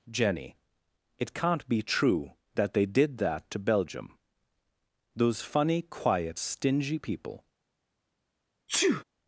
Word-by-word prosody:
"Jenny, 110 -7 -1 0.6
it - - -5
can't 170 -2 0
be 110 -2 +1
true 70 -8 +2 0.2
that 105 -1 0
they 100 -2 +3
did 135 +4 +2
that 100 - -2
to 105 - -4
Belgium? 100 -5 -1 1.0
Those 120 -1 +2
funny, 165 +3 +1
quiet, 85 - -1
stingy 140 +3 0
people!" - - -8
115 Hz, 105 wpm, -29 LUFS, 100-145 Hz, 1.0 s, they